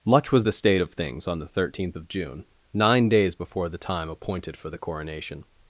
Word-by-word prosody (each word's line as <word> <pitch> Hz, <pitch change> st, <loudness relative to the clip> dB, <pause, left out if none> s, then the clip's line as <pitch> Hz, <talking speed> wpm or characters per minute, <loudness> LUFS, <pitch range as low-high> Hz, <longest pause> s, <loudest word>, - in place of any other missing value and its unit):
Much 135 Hz, +6 st, +5 dB
was 130 Hz, -5 st, +6 dB
the 110 Hz, -1 st, +2 dB
state 100 Hz, -2 st, +4 dB
of 90 Hz, -, -1 dB
things -, -, -6 dB
on 85 Hz, -2 st, -3 dB
the 75 Hz, -, -11 dB
thirteenth 90 Hz, -4 st, -3 dB
of 80 Hz, 0 st, -12 dB
June, 85 Hz, -5 st, -7 dB, 0.3 s
nine 115 Hz, +3 st, +6 dB
days 105 Hz, -5 st, +5 dB
before 85 Hz, 0 st, -5 dB
the 85 Hz, -, -10 dB
time 85 Hz, -4 st, -4 dB
appointed 80 Hz, -, -7 dB
for -, -, -12 dB
the -, -, -10 dB
coronation. 80 Hz, -1 st, -9 dB
90 Hz, 210 wpm, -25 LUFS, 80-105 Hz, 0.3 s, was